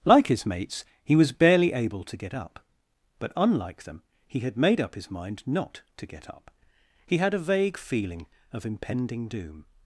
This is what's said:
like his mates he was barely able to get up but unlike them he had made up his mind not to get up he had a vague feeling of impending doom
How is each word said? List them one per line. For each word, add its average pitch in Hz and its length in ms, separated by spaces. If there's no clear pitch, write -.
like 269 240
his - 180
mates 92 380
he 147 120
was 156 160
barely 175 420
able 101 320
to - 120
get 95 160
up 113 300
but 110 180
unlike 151 460
them 80 180
he - 120
had 113 180
made 175 240
up 107 140
his 98 160
mind 95 340
not - 360
to - 80
get - 240
up - 200
he 180 120
had 196 160
a 208 60
vague 190 380
feeling 90 500
of 110 140
impending 117 600
doom 82 380